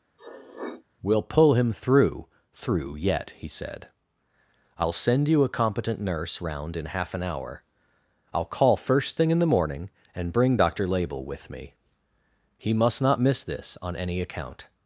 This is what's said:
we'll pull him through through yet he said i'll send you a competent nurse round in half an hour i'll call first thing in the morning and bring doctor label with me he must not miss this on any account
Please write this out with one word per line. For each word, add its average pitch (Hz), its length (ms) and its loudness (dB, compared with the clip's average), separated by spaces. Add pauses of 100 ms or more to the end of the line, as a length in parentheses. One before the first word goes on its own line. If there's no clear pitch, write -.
(1000)
we'll 104 200 2
pull 151 320 6
him 120 180 4
through 104 540 2 (260)
through 76 440 -4
yet 82 340 -2
he - 180 -12
said - 400 -10 (880)
i'll 82 140 0
send 139 380 0
you 151 140 4
a 127 40 0
competent 113 500 -2
nurse 87 440 -4
round 80 340 -6
in 78 100 -4
half 90 280 -4
an 87 80 -4
hour 69 400 -6 (720)
i'll 85 160 -2
call 123 260 4
first - 400 0
thing 160 140 2
in 165 100 2
the 175 60 4
morning 85 440 0 (240)
and 87 180 -4
bring 123 260 4
doctor 92 320 2
label 82 360 -2
with 69 260 -10
me 69 260 -14 (840)
he 110 160 -2
must 113 280 2
not 131 200 4
miss 131 220 2
this - 400 -8
on 87 120 -6
any 90 260 -2
account 73 480 -8 (160)